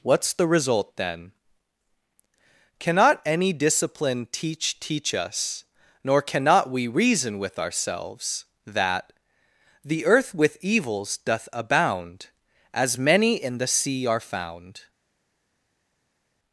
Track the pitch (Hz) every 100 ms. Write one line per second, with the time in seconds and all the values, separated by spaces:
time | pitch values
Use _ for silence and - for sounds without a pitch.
0 | 110 151 - - 170 165 131 110 - -
1 | 90 85 87 _ _ _ _ _ _ _
2 | _ _ _ _ _ _ _ _ - 170
3 | 254 - 151 165 185 151 151 - 165 -
4 | 143 123 117 - 160 160 - - - 151
5 | - 98 87 - - - _ _ _ _
6 | 131 139 - 147 139 185 131 127 120 131
7 | 247 202 123 101 98 - 85 - - 90
8 | 87 104 - - - _ - 104 92 92
9 | - _ _ _ _ _ _ _ 139 160
10 | 156 247 254 165 151 - 185 226 127 104
11 | 101 - - 113 - 117 110 143 165 95
12 | 87 92 - _ _ _ _ 113 135 123
13 | 135 190 226 220 127 123 127 - 143 131
14 | 123 113 - 95 87 85 90 - - _
15 | _ _ _ _ _ _ _ _ _ _
16 | _ _ _ _ _